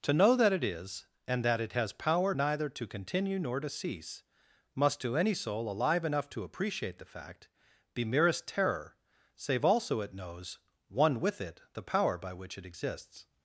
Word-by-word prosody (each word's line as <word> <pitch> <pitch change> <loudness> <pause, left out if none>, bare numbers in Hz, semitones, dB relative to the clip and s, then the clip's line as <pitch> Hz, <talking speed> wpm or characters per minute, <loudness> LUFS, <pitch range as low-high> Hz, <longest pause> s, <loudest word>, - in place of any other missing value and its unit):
To 145 - +3
know 205 - +8
that 220 -5 +6
it 190 - 0
is, 90 +3 -4 0.2
and 125 -1 0
that 120 -1 +3
it 115 - -5
has 120 -4 0
power 180 +5 +2
neither 150 -1 0
to 120 -3 -7
continue 185 - -2
nor 130 -5 -2
to 150 0 -5
cease, 90 - -7 0.5
must 145 +1 +3
to 125 +1 -2
any 195 +6 +3
soul 110 - -3
alive 165 - +1
enough 145 -2 -1
to - - -6
appreciate 190 - -4
the - - -14
fact, - - -14 0.5
be 120 - -1
merest 155 +9 +3
terror, - - -1 0.4
save 130 +1 -1
also 210 - +4
it 100 -2 -6
knows 90 -1 -10 0.3
one 140 -3 +3
with - - -1
it - - -9
the - - -8
Power 90 - +1
by 90 +1 -9
which 95 +1 -11
it 95 - -12
exists. 90 -2 -8
135 Hz, 185 wpm, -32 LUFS, 100-170 Hz, 0.5 s, know